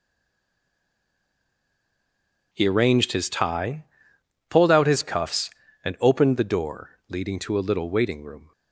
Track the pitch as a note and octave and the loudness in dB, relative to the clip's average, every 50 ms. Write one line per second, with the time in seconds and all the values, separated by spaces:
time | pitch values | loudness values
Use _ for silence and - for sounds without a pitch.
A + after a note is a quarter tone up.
0 | _ _ _ _ _ _ _ _ _ _ _ _ _ _ _ _ _ _ _ _ | _ _ _ _ _ _ _ _ _ _ _ _ _ _ _ _ _ _ _ _
1 | _ _ _ _ _ _ _ _ _ _ _ _ _ _ _ _ _ _ _ _ | _ _ _ _ _ _ _ _ _ _ _ _ _ _ _ _ _ _ _ _
2 | _ _ _ _ _ _ _ _ _ _ _ - G2+ G2 F#2+ G#2+ A#2 B2+ B2 B2 | _ _ _ _ _ _ _ _ _ _ _ 0 0 2 4 4 4 4 4 2
3 | A#2 - - F#2 F2 - - - G2 E2+ E2+ E2+ F2+ A2 C#3+ D#3 D#3 _ _ _ | 2 0 -2 -6 -4 -6 -2 -2 -2 -2 -2 -4 -6 -6 -8 -10 -16 _ _ _
4 | _ _ _ _ _ _ _ _ _ _ - D#3+ F3 E3 D#3+ D#3 D3 D3 D3 C3 | _ _ _ _ _ _ _ _ _ _ 4 4 6 6 6 4 4 4 0 0
5 | - - - E2+ E2+ - - - - - - _ _ _ _ _ - F#2+ F#2+ _ | -2 -4 -4 -4 -4 -4 -6 -8 -8 -8 -14 _ _ _ _ _ -8 -8 -4 _
6 | B2 B2 B2+ - D3 C3+ C3 A#2+ A2+ G2 G#2 F2+ D#2+ D2+ D2 - - - _ _ | 4 4 4 4 2 2 2 0 0 0 0 -2 -2 -4 -8 -12 -18 -20 _ _
7 | _ _ F2+ F2+ F#2+ G2 G2 F2+ - - G#2 G2+ F#2+ G2 G#2 F#2 E2 E2+ F2+ A2 | _ _ -8 -6 -4 -4 -6 -6 -6 -4 -4 -2 0 -2 -2 -2 -2 -2 -2 -2
8 | A#2+ - E2 D2 D2 D2 D2 D2 D2+ - _ _ _ _ | -2 -2 -4 -10 -12 -16 -16 -18 -20 -20 _ _ _ _